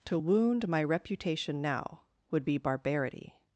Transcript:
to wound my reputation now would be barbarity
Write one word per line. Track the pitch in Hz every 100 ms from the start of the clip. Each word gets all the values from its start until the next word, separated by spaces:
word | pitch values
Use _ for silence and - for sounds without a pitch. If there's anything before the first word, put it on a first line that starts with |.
to | - 170
wound | 156 208 233 240 208
my | 160
reputation | 151 165 - 196 180 160 - 147
now | 147 131 - 160 _ _ _
would | 160
be | 139 143
barbarity | 135 131 135 147 131 - - _ _